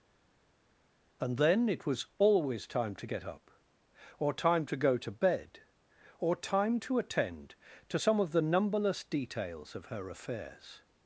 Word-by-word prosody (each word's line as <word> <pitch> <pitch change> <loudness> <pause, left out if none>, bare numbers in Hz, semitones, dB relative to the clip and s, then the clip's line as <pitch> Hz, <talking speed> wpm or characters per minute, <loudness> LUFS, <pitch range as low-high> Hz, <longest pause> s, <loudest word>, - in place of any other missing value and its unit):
And 125 -1 -2
then 185 +10 +5
it 185 - -3
was 135 -4 -1
always 185 - +4
time 110 -5 -3
to - - -10
get - - -5
up, - - -12 0.7
or 145 -1 0
time 165 -1 +3
to 145 - -3
go 135 -3 +3
to 115 -1 -8
bed, 175 - 0 0.6
or 170 -1 +2
time 205 +6 +1
to 255 +2 -1
attend 85 - -2 0.3
to - - -1
some 220 -1 +3
of 185 -6 0
the 165 - +4
numberless 195 +4 +1
details 120 - -6
of - - -10
her - - -8
affairs. - - -10
165 Hz, 150 wpm, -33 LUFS, 125-200 Hz, 0.7 s, then